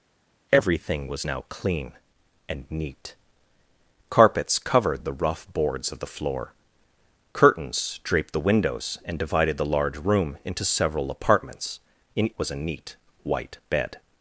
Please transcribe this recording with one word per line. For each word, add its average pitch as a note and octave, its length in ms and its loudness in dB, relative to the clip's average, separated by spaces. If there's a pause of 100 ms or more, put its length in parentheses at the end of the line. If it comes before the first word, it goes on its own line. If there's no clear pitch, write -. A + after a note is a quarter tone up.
(500)
Everything E2 560 2
was C#2+ 200 -6
now C2+ 240 -4
clean D2+ 440 -4 (560)
and C#2 220 -8
neat, D#2 460 -8 (920)
carpets - 500 4
covered D#2+ 440 0
the C#2+ 140 -6
rough E2 340 -2
boards C#2+ 380 -2
of C#2+ 80 -14
the - 80 -6
floor, C2+ 480 -6 (760)
curtains - 720 4
draped - 280 0
the D2+ 140 0
windows E2 580 0
and E2 140 -8
divided D#2+ 380 2
the D2 80 -2
large D2 320 0
room E2 480 0
into G2 200 -6
several D2+ 460 -2
apartments, - 680 0 (340)
in A2 220 0
was - 140 -4
a D#2+ 60 -6
neat, D2+ 400 -8 (260)
white C2+ 360 -4 (120)
bed. C#2 280 -2 (240)